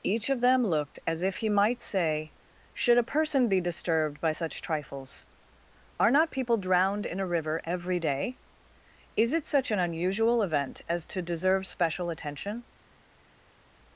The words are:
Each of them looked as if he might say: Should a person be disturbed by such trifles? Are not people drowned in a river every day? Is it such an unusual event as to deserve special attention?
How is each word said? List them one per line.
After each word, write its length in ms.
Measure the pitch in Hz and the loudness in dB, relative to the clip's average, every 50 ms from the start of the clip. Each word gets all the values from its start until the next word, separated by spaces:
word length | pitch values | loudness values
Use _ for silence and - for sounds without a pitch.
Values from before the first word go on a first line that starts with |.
| - | 0
Each 280 | 175 202 226 - - | 0 -2 0 0 -2
of 100 | 269 240 | 0 2
them 240 | 240 247 262 262 240 | 4 4 4 4 2
looked 320 | 202 160 151 147 - _ - - | 2 2 0 0 -2 _ -6 -4
as 160 | - 165 160 | -2 -2 0
if 160 | 175 190 190 | 0 -2 -2
he 120 | - 226 214 | -2 -2 2
might 300 | 208 196 202 226 247 - | 4 4 4 2 2 -2
say: 540 | - - - 190 170 160 156 151 156 156 - - _ _ _ - - _ _ | -4 -2 0 2 2 2 0 -2 -6 -10 -16 -20 _ _ _ -20 -20 _ _
Should 240 | - - 240 240 | -2 2 4 4
a 140 | 240 240 - | 4 2 2
person 380 | - 302 311 - - 269 247 214 | 0 0 2 2 2 2 4 4
be 120 | 196 185 | 2 2
disturbed 580 | 170 175 170 - - 185 165 160 156 151 147 - | 0 0 -4 -2 -2 0 0 2 0 -2 -4 -2
by 120 | - 160 | -2 -2
such 320 | 156 - 170 156 - - | 0 0 -4 -4 -6 -8
trifles? 680 | - - 165 151 139 - 143 139 131 127 - - - _ _ _ _ _ - _ _ _ - - - - _ - | -4 -4 -4 -4 -4 -6 -10 -10 -8 -8 -10 -12 -12 _ _ _ _ _ -20 _ _ _ -20 -20 -20 -20 _ 0
Are 100 | 180 226 | 2 4
not 220 | 254 294 330 - | 4 4 2 2
people 260 | - 269 247 - 233 | -2 -6 0 0 0
drowned 480 | 208 185 185 185 180 185 196 202 208 202 | 0 2 2 2 2 4 2 0 -2 -4
in 140 | - - 190 | -6 -4 -4
a 80 | 196 | -2
river 320 | 180 175 165 147 156 156 165 - | 0 -2 -2 0 -2 -4 -4 -2
every 340 | 160 180 180 175 180 180 180 | -4 -4 -4 -2 -2 -2 0
day? 400 | 156 151 139 135 160 240 254 _ _ _ _ _ _ _ _ - _ - _ _ - - _ | 0 0 0 0 -4 -6 -6 _ _ _ _ _ _ _ _ -20 _ -20 _ _ -20 -6 _
Is 160 | - 233 233 277 | 2 2 2 2
it 120 | 330 - | -2 0
such 260 | - 302 277 254 - | 2 2 2 2 2
an 80 | 220 196 | 0 0
unusual 640 | 180 170 165 165 170 185 196 208 226 233 240 240 | 0 0 0 0 0 0 0 2 2 2 2 2
event 420 | 208 170 156 143 139 131 113 - - | 2 2 0 0 0 -2 -8 -12 -4
as 180 | - 170 175 - | -4 -2 -2 -2
to 140 | - - 190 | -4 -4 -6
deserve 460 | 175 170 175 160 175 185 190 190 190 | -4 -2 -4 0 2 2 2 2 0
special 440 | - - - 180 165 - - 175 175 | -4 0 0 0 -2 0 -4 -4 -4
attention? 540 | 165 - - 151 147 - - 202 214 240 240 _ _ _ _ _ _ _ _ _ _ _ _ _ _ _ _ _ _ _ _ _ _ _ - - - | -6 -6 -6 -8 -8 -6 -6 -6 -8 -8 -10 _ _ _ _ _ _ _ _ _ _ _ _ _ _ _ _ _ _ _ _ _ _ _ -20 -20 -20